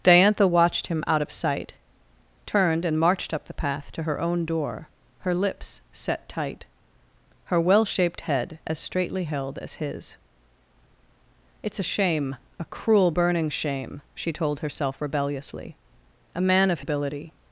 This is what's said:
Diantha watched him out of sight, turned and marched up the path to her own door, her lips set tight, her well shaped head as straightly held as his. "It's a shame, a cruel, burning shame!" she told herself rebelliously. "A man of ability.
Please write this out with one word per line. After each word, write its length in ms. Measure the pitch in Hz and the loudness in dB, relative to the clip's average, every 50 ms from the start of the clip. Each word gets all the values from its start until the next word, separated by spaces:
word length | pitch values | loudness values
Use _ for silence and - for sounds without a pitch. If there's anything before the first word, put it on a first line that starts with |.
| _ | _
Diantha 460 | 190 175 175 185 208 208 - 202 180 | 8 8 8 8 6 4 4 2 4
watched 380 | 170 170 170 175 - - - | 6 4 4 4 2 -4 -4
him 160 | - 170 160 151 | -2 -2 -2 0
out 160 | - 160 151 | 0 0 0
of 100 | 147 - | 0 -2
sight, 440 | - - - 156 139 - - - - _ _ _ _ _ _ _ _ _ _ _ _ _ _ | -4 -2 -2 -2 -2 -2 -6 -10 -16 _ _ _ _ _ _ _ _ _ _ _ _ _ _
turned 380 | - - 208 190 170 160 165 175 | 0 2 2 4 4 2 0 0
and 140 | 165 156 156 | 0 2 4
marched 340 | 165 170 190 - - - - | 4 2 2 2 -4 -6 -6
up 140 | 151 _ | -8 _
the 60 | - - | -6 -6
path 380 | - - 143 139 147 - - - | -2 -2 -2 -2 -4 -8 -10 -8
to 100 | - 156 | -6 -4
her 160 | 160 151 - | -2 -2 -2
own 260 | 165 170 175 175 165 | 0 0 0 0 0
door, 440 | 156 165 160 147 120 117 - 160 - _ _ _ _ _ _ | 0 -2 -2 -2 -2 -4 -8 -12 -16 _ _ _ _ _ _
her 160 | - 185 175 | -4 -2 0
lips 460 | 175 196 196 - - - - - - _ _ | 0 0 -2 -2 -4 -8 -8 -8 -10 _ _
set 360 | - - - - 151 - - | -8 -6 -4 -4 -4 -4 -6
tight, 380 | - - 170 147 139 - - - _ _ _ _ _ _ _ _ _ _ _ _ _ _ _ _ | -10 -6 -6 -6 -6 -6 -10 -16 _ _ _ _ _ _ _ _ _ _ _ _ _ _ _ _
her 160 | - 180 170 | 0 2 2
well 240 | 165 175 190 214 220 | 4 6 6 4 4
shaped 360 | - - - 180 170 - - | 2 2 0 0 0 0 -4
head 380 | - - 147 127 123 - 156 - _ | -4 -2 0 0 0 -4 -8 -12 _
as 140 | - 160 - | -4 -4 -4
straightly 460 | - - - 185 185 - - 185 180 | -4 -2 -2 -2 -2 0 -2 -4 -4
held 340 | 147 151 139 135 135 143 - | -2 -2 -4 -4 -4 -6 -8
as 160 | - - - | -8 -10 -6
his. 420 | - 156 143 - - - - - _ _ _ _ _ _ _ _ _ _ _ _ _ _ _ _ _ _ _ _ _ _ _ _ _ _ _ _ _ | -6 -4 -6 -4 -6 -8 -10 -10 _ _ _ _ _ _ _ _ _ _ _ _ _ _ _ _ _ _ _ _ _ _ _ _ _ _ _ _ _
"It's 180 | - 202 - 226 | -8 -6 -4 -4
a 100 | 185 - | -4 -2
shame, 480 | - - 196 180 165 151 143 135 135 - _ _ _ - | 0 0 0 2 2 0 -2 -4 -6 -10 _ _ _ -10
a 60 | 160 | -10
cruel, 460 | _ - - - 226 220 202 185 175 | _ -10 -6 2 4 4 6 6 4
burning 400 | 156 175 175 175 175 170 160 156 | 4 2 2 2 2 2 0 0
shame!" 520 | - - - 151 139 135 127 - - 147 - _ _ | -2 -2 -2 -2 -2 -4 -6 -8 -10 -14 -14 _ _
she 160 | - - 170 | -6 -6 -6
told 300 | 151 - 165 147 147 139 | -4 -2 -2 -2 -2 -2
herself 400 | - 147 - - 147 135 135 - | -4 -4 -2 0 -2 -2 -2 -4
rebelliously. 760 | 147 143 147 143 143 143 147 135 135 - - - - - 151 _ _ _ _ _ _ _ _ _ _ _ _ | -6 -4 -2 -2 -2 -2 -4 -4 -6 -8 -8 -8 -12 -12 -14 _ _ _ _ _ _ _ _ _ _ _ _
"A 80 | 180 | 0
man 300 | 185 190 185 190 190 190 | 2 4 4 4 4 2
of 100 | 175 - | 2 -2
ability. 560 | - - 147 143 143 139 147 143 160 160 _ _ _ _ | -2 -4 -2 -2 -2 -2 -4 -6 -10 -12 _ _ _ _